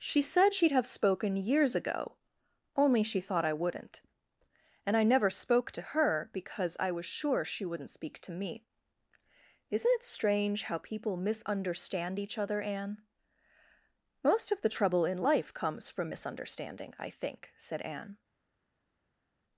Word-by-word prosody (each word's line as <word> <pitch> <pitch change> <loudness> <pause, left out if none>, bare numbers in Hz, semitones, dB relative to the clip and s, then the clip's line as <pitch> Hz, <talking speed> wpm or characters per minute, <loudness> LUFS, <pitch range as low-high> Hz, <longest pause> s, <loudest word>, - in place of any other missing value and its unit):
She 290 -2 +3
said 380 +7 +7
she'd 335 -5 +5
have 255 -3 +4
spoken 195 -3 +4
years 260 +7 +2
ago, - - -3 0.6
only 270 -6 +5
she 210 -3 -1
thought 180 -3 -1
I 155 - +1
wouldn't. 175 +3 -5 0.8
And 205 +3 +1
I 220 - +4
never 220 -2 +5
spoke 240 +5 +2
to - - -7
her 290 - +1
because 185 -2 -4
I - - 0
was 170 0 -5
sure 290 - 0
she 200 - -3
wouldn't 170 -1 -7
speak 155 - -7
to - - -10
me. 200 +6 -7 1.0
Isn't 485 +2 +3
it 485 -1 -1
strange 205 - 0
how 165 - -4
people 215 -1 -5
misunderstand 190 -3 -2
each 200 +2 -5
other, 210 0 -2
Anne?" 205 +1 -6 1.2
"Most 440 -1 +3
of 410 - -1
the 220 - +1
trouble 180 -6 +2
in 185 +1 -2
life 295 +9 +1
comes - - -3
from - - -5
misunderstanding, - - -4
I - - -8
think," - - -9
said - - -4
Anne. 205 -1 -9
205 Hz, 150 wpm, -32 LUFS, 185-250 Hz, 1.2 s, said